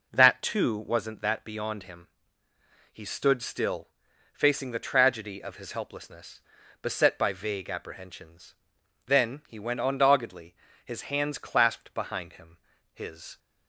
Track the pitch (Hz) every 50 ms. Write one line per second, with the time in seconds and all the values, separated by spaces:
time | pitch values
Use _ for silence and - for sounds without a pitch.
0 | _ _ - 127 131 127 - - - - - 214 175 123 110 104 107 - 113 113
1 | 107 110 110 95 - 104 110 - _ 113 107 107 107 110 107 104 - - 87 87
2 | 87 _ _ _ _ _ _ _ _ _ _ _ _ _ _ _ _ _ _ -
3 | 107 - - - - 139 135 123 - - - - 113 101 92 85 - _ _ _
4 | _ _ _ _ _ _ _ - - 147 139 - 139 127 117 113 - - - 135
5 | 127 131 120 113 98 104 98 101 - 101 - - 98 90 - 113 107 _ - 92
6 | - - 90 85 - - - - _ _ _ - - - - _ - 120 - -
7 | 151 143 - _ 113 101 98 90 98 107 104 98 87 - 92 87 _ - - -
8 | 92 92 - - 90 80 82 85 - - _ _ _ _ _ _ _ _ _ _
9 | _ - 135 139 120 113 127 151 _ _ 120 107 101 117 123 123 123 131 139 131
10 | 139 135 139 135 120 98 92 90 82 85 _ _ _ _ - _ _ - 120 -
11 | - - 139 143 147 147 143 - - - - 131 120 113 - - _ - _ -
12 | 104 - 107 92 87 85 - - 85 82 82 _ _ _ _ _ _ _ _ -
13 | 107 87 80 80 - - - _ _ _ _ _ _